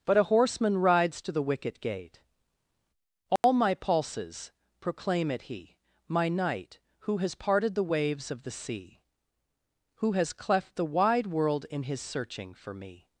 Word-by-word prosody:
But 195 +2 +4
a 210 - +7
horseman 220 -2 +4
rides 175 -3 +4
to - - -6
the 155 -2 0
wicket 135 -4 -3
gate 95 -7 -7 1.1
All 235 +7 +5
my 225 -7 +4
pulses 155 - -3 0.3
proclaim 175 -2 -2
it 125 -3 -4
he, 110 - -13 0.3
My 170 0 +1
knight 170 - -3 0.3
who 210 -1 0
has 190 -3 -2
parted 200 +1 +1
the 200 - +2
waves 150 -5 -1
of 130 -4 -8
the 130 - -8
sea, 105 -7 -10 0.9
Who 220 -1 0
has 175 -5 +1
cleft 190 -3 -1
the 175 - -1
wide 200 +9 +3
world 155 -4 0
in 145 -2 -5
his 135 -2 -5
searching 105 -8 -7
for 100 - -12
me... 95 -2 -16
165 Hz, 160 wpm, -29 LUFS, 130-195 Hz, 1.1 s, a